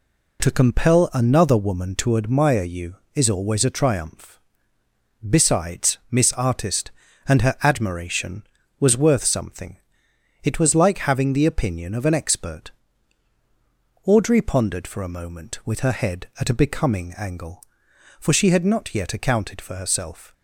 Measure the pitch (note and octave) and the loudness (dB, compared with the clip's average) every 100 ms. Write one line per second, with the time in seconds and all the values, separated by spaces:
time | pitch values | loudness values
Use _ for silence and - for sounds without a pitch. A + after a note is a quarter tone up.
0 | _ _ _ _ C3+ - B2+ - D#3+ E3+ | _ _ _ _ 0 4 2 4 4 4
1 | F3 C#3 A#2 D3 D#3+ A2+ G2+ F2+ F#2 F#2+ | 4 0 2 4 4 4 2 -4 -6 -4
2 | A#2+ A2+ G#2+ C3+ D3+ A#2 F2+ F2 F2 F#2 | -2 -2 0 0 2 2 -2 -8 -10 -14
3 | _ - A2+ F#2 G2 G#2+ B2 - C#3 F#2+ | _ -2 0 0 -2 0 0 0 0 0
4 | D#2 - - _ _ _ _ _ _ _ | -6 -16 -20 _ _ _ _ _ _ _
5 | _ _ A2 D#3+ - A2 E2 F2 - - | _ _ 0 2 2 0 -2 -4 -4 -4
6 | _ A#2+ A#2+ - B2+ A#2+ G2+ - - - | _ 2 2 0 -2 -2 -4 -6 -8 -18
7 | _ _ - C3+ B2 - C#3+ B2+ G#2 F2 | _ _ 2 4 4 2 0 2 -4 -4
8 | F2 - F2+ G2 - _ _ _ C#3 B2 | -6 -6 -6 -12 -16 _ _ _ 2 4
9 | D#3 C3+ - F#2+ E2+ - F#2 - _ _ | 4 4 0 -4 -8 -14 -16 -16 _ _
10 | _ _ _ _ D3 - D#3+ D#3+ F#3 F#3+ | _ _ _ _ -4 0 2 4 4 2
11 | - C3 C3+ C3+ D#3 - G2+ E2+ F2 A2+ | -2 0 0 2 2 0 -4 -6 -8 -2
12 | D3 D#3+ - - E2+ D#2+ - _ _ _ | 0 0 -2 -4 -6 -12 -18 _ _ _
13 | _ _ _ _ _ _ _ _ _ _ | _ _ _ _ _ _ _ _ _ _
14 | - G#3+ G3 A#3 - C3+ G#2+ F2+ - - | 2 4 4 2 2 0 0 -4 -8 -10
15 | F#2 F2 E2+ E2+ D#2+ - - A2 C3 A#2 | -8 -8 -10 -12 -14 -12 -8 -2 -2 -2
16 | G#2 F2+ - - - A#2 C#3+ - D3 G2+ | -4 -4 -12 -4 -2 2 2 2 0 0
17 | F2 - G2+ F2 E2 - - _ _ _ | -6 -10 -10 -8 -12 -16 -20 _ _ _
18 | - - - - G3 F3+ F3+ A3+ - G#2+ | -20 -6 0 4 4 4 2 -2 -2 -6
19 | E2+ G#2+ - A#2 G2 - - F#2 F2+ - | -6 -4 0 0 -2 -12 -12 -10 -4 -4
20 | E2+ - - _ | -6 -14 -20 _